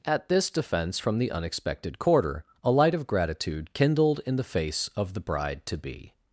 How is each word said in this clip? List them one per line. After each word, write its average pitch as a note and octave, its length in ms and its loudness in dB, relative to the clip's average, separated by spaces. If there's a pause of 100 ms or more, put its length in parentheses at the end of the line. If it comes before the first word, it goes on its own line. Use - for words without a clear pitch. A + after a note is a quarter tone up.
At D#3 240 0
this F#3 200 4
defense F2 480 -2
from A2 240 0
the B2 120 0
unexpected D#2+ 680 -6
quarter, E2+ 460 2 (180)
a B2 80 2
light D3+ 240 4
of D#3 100 -6
gratitude D#2+ 680 -2
kindled D3+ 520 2
in C3 120 -2
the B2+ 80 -2
face - 500 -2
of G2 180 -2
the F#2 60 -6
bride D2 460 -4
to F2 120 -6
be. B1+ 360 -12 (200)